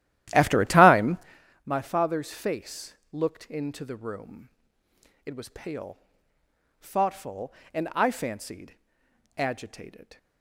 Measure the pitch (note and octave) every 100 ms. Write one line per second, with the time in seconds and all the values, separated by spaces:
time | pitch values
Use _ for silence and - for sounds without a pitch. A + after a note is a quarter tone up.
0 | _ _ - D3+ C#3+ A#2+ G2+ E3+ F3+ A#2
1 | A2+ F3 - - _ _ - C#3 - E3+
2 | E3 D#3+ C#3+ - G#3+ C3 - - - _
3 | _ D3+ D#3+ D#3 - D#3 C#3+ D3 C3+ A#2
4 | A2+ G2+ G#2 - C3 _ _ _ _ _
5 | _ _ - B2+ A#2+ - F3+ C#3+ G2 F#2
6 | _ _ _ _ _ _ _ _ - G3
7 | G3 - A#2+ G2 B2+ - - D#3+ E3 -
8 | A#3 A#3+ C3+ G#2+ - A2 - - _ _
9 | _ _ _ - C3+ B2+ A2 - - -
10 | - - _ _